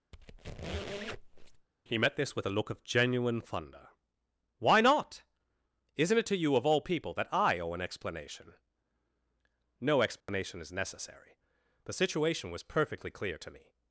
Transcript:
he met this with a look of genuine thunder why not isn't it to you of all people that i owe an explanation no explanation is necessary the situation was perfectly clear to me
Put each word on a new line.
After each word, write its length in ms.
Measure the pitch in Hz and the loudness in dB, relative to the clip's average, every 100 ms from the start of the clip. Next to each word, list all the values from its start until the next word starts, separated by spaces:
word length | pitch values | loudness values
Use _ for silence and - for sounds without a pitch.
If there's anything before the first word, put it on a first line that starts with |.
| _ - - - - - 165 185 190 202 220 - - - - - _ _ - | _ -20 -20 -16 -14 -10 -6 -6 -6 -8 -8 -10 -14 -18 -18 -18 _ _ -6
he 100 | 113 | 0
met 200 | 117 - | 0 0
this 180 | 139 | -4
with 100 | - | -2
a 120 | 101 101 | -2 -2
look 120 | - | -2
of 140 | 117 | -8
genuine 560 | - 120 123 123 120 117 | -2 2 2 2 0 -2
thunder 480 | - 95 76 67 - _ _ _ _ _ _ _ | -4 -8 -8 -18 -20 _ _ _ _ _ _ _
why 220 | 113 208 | 4 6
not 420 | 240 294 - - _ _ _ _ _ _ _ | 8 4 2 -14 _ _ _ _ _ _ _
isn't 220 | - 170 226 | 0 4 4
it 80 | |
to 120 | 220 196 | 2 0
you 200 | 156 131 | 4 4
of 100 | 139 | 6
all 140 | 151 | 2
people 320 | - 170 92 | 2 -2 -2
that 200 | 82 - | -4 0
i 280 | 170 202 90 | 2 2 2
owe 120 | 85 | -2
an 60 | 87 | -4
explanation 720 | 90 - 101 82 71 - 85 _ _ _ _ _ _ _ _ _ _ _ _ _ | -6 -6 -8 -8 -12 -16 -18 _ _ _ _ _ _ _ _ _ _ _ _ _
no 220 | 127 143 | 2 4
explanation 580 | 107 - - 98 90 92 | 4 0 -4 -4 -4 -8
is 140 | 80 | -8
necessary 640 | 92 95 - - - - _ _ _ _ _ | -4 -4 -6 -14 -16 -20 _ _ _ _ _
the 80 | - | -12
situation 580 | - - 165 156 160 92 | -4 -2 0 0 -2 -6
was 220 | 85 - | -10 -4
perfectly 360 | 156 151 101 90 | 0 0 -4 -10
clear 280 | - 104 76 | -6 -6 -6
to 140 | - | -12
me 200 | 71 _ _ _ | -18 _ _ _